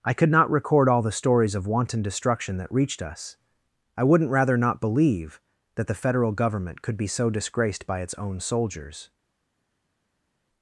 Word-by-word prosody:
I 125 - 0
could 165 +4 +3
not 160 0 +6
record 145 -2 +4
all 120 -1 +4
the 110 - -2
stories 115 -2 +2
of 100 -2 -5
wanton 115 +1 -1
destruction 100 0 -2
that 95 - -10
reached 135 +3 -1
us. - - -12 0.6
I 120 - -3
wouldn't 160 +2 +5
rather 135 -1 +3
not 120 0 0
believe 110 - 0 0.4
that - - -3
the - - -3
Federal 125 -3 0
Government 105 -6 -3
could 120 -3 -6
be 105 - -3
so 115 +4 -1
disgraced 110 -1 -3
by 95 -2 -5
its 90 0 -8
own 100 -2 -8
soldiers. 90 - -5
115 Hz, 170 wpm, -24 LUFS, 100-130 Hz, 0.6 s, not